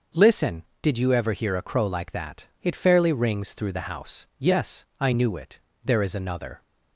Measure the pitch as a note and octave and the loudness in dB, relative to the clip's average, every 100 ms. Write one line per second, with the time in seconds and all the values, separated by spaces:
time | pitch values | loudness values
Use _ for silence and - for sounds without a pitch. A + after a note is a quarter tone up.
0 | _ D#3+ G#3+ - C3+ E2 - _ - A#2 | _ 6 6 6 -2 -4 -12 _ -2 2
1 | B2+ B2 A2+ G#2 A2 F#2 - C3 G#2 F2+ | 2 2 0 -2 -2 -2 -2 -2 0 -2
2 | F2 F#2 D2+ - - _ F#3 - F3+ F3+ | -6 -8 -10 -14 -20 _ -6 0 4 6
3 | E3+ C3+ A#2 G#2 G2+ - G#2 F2+ F#2+ F2+ | 4 2 0 0 -4 -4 -4 -4 -6 -10
4 | - - - _ C#3 F3+ - - - _ | -10 -16 -16 _ 0 0 -2 -8 -12 _
5 | C3+ A#2+ B2 E2 C2+ - _ _ A#2+ A2+ | 0 2 0 -2 -12 -20 _ _ 0 0
6 | G2 G2+ F#2 E2+ C2+ A#1+ _ _ _ | 2 -2 -4 -6 -8 -14 _ _ _